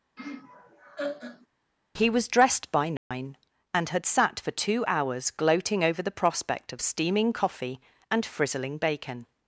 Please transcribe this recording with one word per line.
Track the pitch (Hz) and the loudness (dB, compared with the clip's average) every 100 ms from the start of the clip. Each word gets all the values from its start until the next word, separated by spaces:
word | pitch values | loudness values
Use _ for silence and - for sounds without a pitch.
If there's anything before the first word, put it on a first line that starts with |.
| _ - 285 254 - - - - - - 285 - 240 - _ _ _ _ _ - | _ -16 -14 -14 -16 -20 -20 -20 -20 -8 -6 -6 -14 -18 _ _ _ _ _ 0
He | 226 | 2
was | 233 - | 2 2
dressed | 240 254 - - | 6 6 4 0
by | 151 156 | 0 0
nine, | 156 _ 127 135 139 _ _ _ | -4 _ -8 -8 -12 _ _ _
and | 180 165 | -2 0
had | 180 | -2
sat | - - 208 - | 0 2 2 0
for | - | -6
two | - - 226 233 | -2 0 0 0
hours | 165 139 127 - | 0 0 -2 -6
gloating | - 160 170 - 208 | 0 4 4 2 2
over | 165 165 | 2 2
the | 185 - | -4 2
prospect | 175 - - 131 - | 0 2 -4 -6 -6
of | 127 | -8
steaming | - - 165 202 226 | -6 -2 0 2 2
coffee | 226 190 - 127 131 _ _ _ | 2 -2 0 -8 -8 _ _ _
and | 226 220 | -2 -2
frizzling | - 143 135 131 151 | -2 -2 0 -4 -2
bacon. | 160 147 - 123 117 _ | -2 -2 -6 -10 -12 _